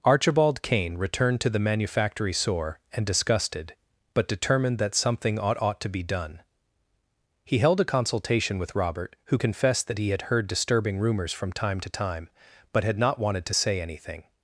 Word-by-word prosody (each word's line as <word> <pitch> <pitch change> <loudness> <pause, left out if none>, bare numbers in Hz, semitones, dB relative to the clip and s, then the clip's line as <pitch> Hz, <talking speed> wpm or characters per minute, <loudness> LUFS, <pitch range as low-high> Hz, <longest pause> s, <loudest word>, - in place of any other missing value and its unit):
Archibald 150 +1 +5
Kane 90 -9 0
returned 125 +7 +1
to 130 - +2
the 110 -2 -1
manufactory 105 -1 0
sore 80 -2 -1
and 115 -3 -3
disgusted, 100 -4 0 0.4
but - - +1
determined 130 -3 +1
that 105 -1 -1
something 115 -2 +1
ought 100 +1 -1
ought 105 -1 -1
to 110 - -4
be 95 -1 -5
done. 85 -3 -6 1.0
He - - +1
held 175 +6 +5
a - - -2
consultation 115 -4 +1
with 90 +1 -7
Robert, 90 -5 -3
who - - +1
confessed 125 +3 +2
that 120 - -4
he 105 -1 -1
had 95 - -2
heard 115 -3 0
disturbing 105 +2 +1
rumors 105 -6 0
from 100 - -6
time 95 -1 -3
to - - -8
time, 85 -5 -5 0.4
but 110 - +2
had 110 -1 0
not 125 +2 +2
wanted 100 -5 -2
to - - -1
say 100 -3 +3
anything. 80 -3 -10
105 Hz, 180 wpm, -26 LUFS, 95-120 Hz, 1.0 s, Archibald